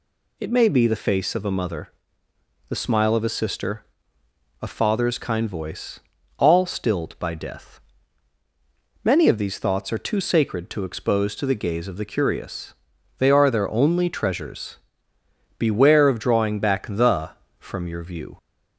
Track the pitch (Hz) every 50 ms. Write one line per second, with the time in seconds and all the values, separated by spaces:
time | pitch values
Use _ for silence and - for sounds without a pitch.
0 | _ _ _ _ _ _ _ _ - 202 240 247 233 214 143 131 117 110 110 -
1 | - - 101 95 92 - - 110 95 101 98 92 90 85 85 76 - _ _ _
2 | _ _ _ _ _ _ _ _ _ _ _ _ _ _ 123 - - - 117 107
3 | 107 110 113 117 107 113 - - 113 104 - - - 104 107 107 _ _ _ _
4 | _ _ _ _ _ _ _ _ _ _ _ _ - 107 - - 117 107 110 110
5 | 120 120 123 - - - 113 110 113 107 95 80 78 78 85 - - - - -
6 | _ _ _ _ _ _ _ - - 147 170 180 185 - - - - 123 101 87
7 | 82 - - _ 87 85 82 80 80 67 - - - - - - _ _ _ _
8 | _ _ _ _ _ _ _ _ _ _ _ _ _ _ _ _ _ _ _ _
9 | _ 208 269 330 339 220 123 107 104 98 - - - 104 95 98 - - 117 107
10 | - - - 101 - - - 165 139 - - 87 90 - - 107 95 90 - -
11 | - - 101 101 101 101 - - 147 131 135 107 - 87 82 85 85 98 87 95
12 | 107 - - - 143 120 87 64 - - - - - - _ _ _ _ _ _
13 | _ _ _ _ 127 135 143 143 143 139 117 107 101 - - 113 135 156 170 175
14 | 180 175 - - - 98 90 - 80 64 50 - - - - _ _ _ _ _
15 | _ _ _ _ _ _ _ _ _ _ _ _ 117 110 104 104 135 147 156 151
16 | 147 139 123 110 - 127 120 113 110 107 107 101 110 104 98 98 - - 101 104
17 | 120 123 98 80 80 80 - _ _ _ _ _ - - - 95 87 85 85 85
18 | 85 87 90 82 67 50 - - _ _ _ _ _ _ _